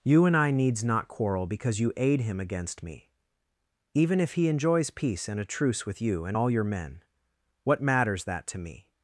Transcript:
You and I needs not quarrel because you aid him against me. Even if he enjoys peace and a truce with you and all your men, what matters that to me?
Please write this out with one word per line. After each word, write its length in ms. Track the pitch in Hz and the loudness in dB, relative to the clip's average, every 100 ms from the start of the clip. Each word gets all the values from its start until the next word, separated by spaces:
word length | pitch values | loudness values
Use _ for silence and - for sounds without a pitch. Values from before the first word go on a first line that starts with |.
You 220 | 131 156 | 6 6
and 100 | 175 | 6
I 140 | 165 147 | 4 2
needs 340 | 135 131 113 | 4 2 0
not 240 | 113 117 - | 0 0 -2
quarrel 380 | - 104 95 | -4 -2 0
because 340 | 90 104 123 107 | -2 -2 -2 0
you 140 | 117 | -2
aid 280 | - 131 143 | 0 0 0
him 180 | 113 95 | 0 -4
against 420 | 92 95 87 - | -6 -6 -6 -10
me. 280 | 85 67 _ _ _ _ _ _ _ _ _ | -14 -14 _ _ _ _ _ _ _ _ _
Even 240 | 147 165 185 | 0 2 2
if 140 | 170 | 0
he 160 | - 160 | 0 0
enjoys 400 | 151 160 170 151 | 2 2 2 0
peace 400 | - 135 90 - | -4 -4 -4 -6
and 100 | 104 | -6
a 60 | |
truce 400 | 101 - 139 107 | -6 -2 0 0
with 160 | - 98 | -6 -4
you 240 | 113 87 | -2 -2
and 140 | 85 | -2
all 160 | 110 123 | 0 0
your 120 | 117 | 0
men, 400 | 107 98 76 73 _ _ _ _ _ _ | 0 -4 -8 -14 _ _ _ _ _ _
what 180 | - 147 | -2 0
matters 440 | 135 131 113 95 | 2 2 2 -2
that 200 | - 87 - | -4 -8 -8
to 100 | 95 | -10
me? 340 | 85 64 _ _ | -10 -14 _ _